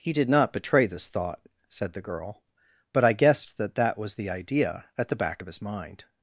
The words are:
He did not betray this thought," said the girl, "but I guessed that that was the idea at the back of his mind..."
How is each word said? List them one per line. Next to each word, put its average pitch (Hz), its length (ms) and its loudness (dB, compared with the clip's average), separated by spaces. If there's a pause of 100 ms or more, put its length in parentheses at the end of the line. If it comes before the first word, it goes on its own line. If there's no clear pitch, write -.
He 170 120 -4
did 143 160 2
not 139 220 4
betray 127 360 2
this 90 200 -4
thought," 90 340 -4 (280)
said 95 240 -6
the 98 80 -10
girl, 92 400 -10 (500)
"but 127 120 4
I 117 100 6
guessed 143 460 4
that 104 160 -4
that 117 240 0
was 107 160 -6
the 98 160 -6
idea 92 540 -2 (120)
at 82 120 -4
the - 60 -2
back 85 280 -4
of 90 60 -12
his - 140 -6
mind..." 98 440 -10 (180)